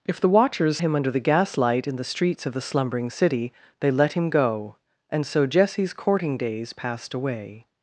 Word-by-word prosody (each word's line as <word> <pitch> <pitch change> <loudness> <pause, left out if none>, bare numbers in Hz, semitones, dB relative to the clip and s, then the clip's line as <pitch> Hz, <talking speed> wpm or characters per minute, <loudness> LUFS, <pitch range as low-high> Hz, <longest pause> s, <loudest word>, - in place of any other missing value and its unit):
If 185 - -4
the 190 - +4
watchers 185 - +4
him 165 -1 0
under 140 -3 +1
the 135 +1 -1
gaslight 135 -4 +2
in 135 - -4
the 130 - -6
streets 175 +5 -2
of 135 - -4
the 130 - -4
slumbering 125 -3 -2
city, 125 -6 0 0.3
they 140 - +3
let 145 +3 +3
him 170 0 -1
go, 110 -8 0 0.3
and 150 -1 -2
so 145 -1 +1
Jesse's 190 +3 +2
courting 175 -10 0
days 115 -1 -5
passed 120 -1 -8
away. 115 -5 -6
140 Hz, 190 wpm, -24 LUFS, 125-165 Hz, 0.3 s, the